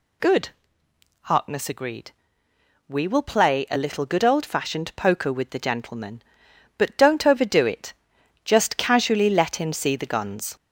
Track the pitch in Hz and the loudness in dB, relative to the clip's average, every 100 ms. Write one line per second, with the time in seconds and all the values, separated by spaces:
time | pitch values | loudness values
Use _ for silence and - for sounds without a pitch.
0 | _ _ 339 381 - _ _ _ _ _ | _ _ 0 0 -2 _ _ _ _ _
1 | _ _ - 165 - 143 - 135 127 113 | _ _ -2 -2 -2 -10 -8 -8 -10 -10
2 | - _ _ _ _ _ _ _ _ 143 | -16 _ _ _ _ _ _ _ _ -4
3 | 170 269 294 220 170 135 - 135 147 - | 0 -2 0 2 4 4 -2 -4 -4 -6
4 | 143 175 233 285 - 151 - 156 160 - | -4 2 2 2 -2 -6 -6 -8 -8 -2
5 | 190 180 143 127 131 135 131 120 - 117 | 0 0 -2 -4 -6 -6 -4 -4 -6 -12
6 | 104 117 _ _ _ _ _ - 208 - | -12 -14 _ _ _ _ _ -2 -2 4
7 | 277 311 302 269 240 170 117 - - - | 4 6 2 2 2 2 2 -4 -14 -20
8 | _ _ _ _ - 220 - - - 247 | _ _ _ _ 2 2 2 -4 2 2
9 | - 214 208 190 160 - 160 151 147 135 | 2 2 2 2 0 -2 -6 -2 -2 -2
10 | - 113 101 101 - - _ | -4 -4 -4 -10 -12 -14 _